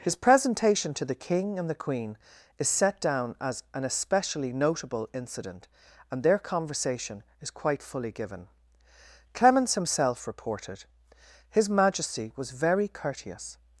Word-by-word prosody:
His 175 -1 0
presentation 220 - +5
to - - -3
the 130 - -5
King 185 +2 -2
and 170 -2 -4
the 160 - -2
Queen 120 -8 -6 0.4
is - - 0
set 195 0 +3
down 130 -9 -1
as 130 -3 -5
an 135 - -4
especially 145 0 0
notable 130 -5 -1
incident, 95 -8 -10 0.4
and 130 0 -6
their 195 +5 +6
conversation 140 - -4 0.2
is 150 - -8
quite 145 -3 -2
fully 120 -5 -7
given. 95 -5 -10 0.9
Clemens 255 +1 +6
himself 140 - 0
reported: - - -9 0.6
His 220 -1 +3
Majesty 180 - +1
was 135 -3 -7
very 165 +10 +1
courteous. 130 - -9
150 Hz, 135 wpm, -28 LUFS, 125-195 Hz, 0.9 s, their